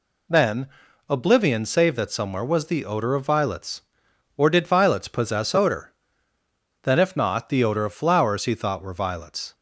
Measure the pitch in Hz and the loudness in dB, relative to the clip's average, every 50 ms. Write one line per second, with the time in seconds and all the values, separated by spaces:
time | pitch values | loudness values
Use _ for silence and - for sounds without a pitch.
0 | _ _ _ _ _ _ 165 160 135 110 107 120 135 135 - - _ _ _ _ | _ _ _ _ _ _ 2 4 4 4 0 -4 -8 -10 -14 -20 _ _ _ _
1 | _ _ 143 127 - 175 233 254 208 156 117 110 110 - - 165 170 170 139 117 | _ _ -4 -2 4 4 4 4 4 2 0 0 -4 -2 2 2 2 2 2 -2
2 | 104 - - - 107 98 95 92 113 139 165 160 143 - 180 143 98 92 107 110 | -6 -4 -4 -6 -6 -4 -4 -6 -4 -2 -2 -2 -2 -2 -4 -4 -4 -4 -4 -4
3 | 107 123 135 143 135 151 151 151 147 120 87 76 - - - - _ _ _ _ | -2 -2 -2 -2 0 0 0 0 0 -2 -4 -8 -10 -14 -14 -14 _ _ _ _
4 | _ _ _ _ _ _ _ - 143 156 160 175 - - 180 180 202 180 120 95 | _ _ _ _ _ _ _ 2 2 4 4 2 2 2 2 4 4 2 2 0
5 | - - - - 117 - 110 104 110 - - 190 208 175 87 73 - - _ _ | -4 -6 -4 -4 -2 -2 -2 -2 -2 0 0 0 2 0 -2 -4 -8 -18 _ _
6 | _ _ _ _ _ _ _ _ _ _ _ _ _ _ _ _ _ 135 131 151 | _ _ _ _ _ _ _ _ _ _ _ _ _ _ _ _ _ 0 2 2
7 | 185 180 - 151 117 95 92 113 - _ 143 131 120 110 104 107 107 104 - - | 2 2 0 -2 0 0 0 -4 -4 _ 0 2 2 2 2 0 -2 -4 -4 -4
8 | 147 165 180 175 135 110 101 101 - 127 113 - - 101 98 82 90 95 90 90 | 0 2 2 2 2 2 0 -2 -2 -4 -4 -2 -2 -4 -4 -4 -8 -10 -6 -4
9 | 98 92 90 85 80 82 - - - - _ _ | -4 -4 -4 -8 -10 -12 -14 -14 -14 -14 _ _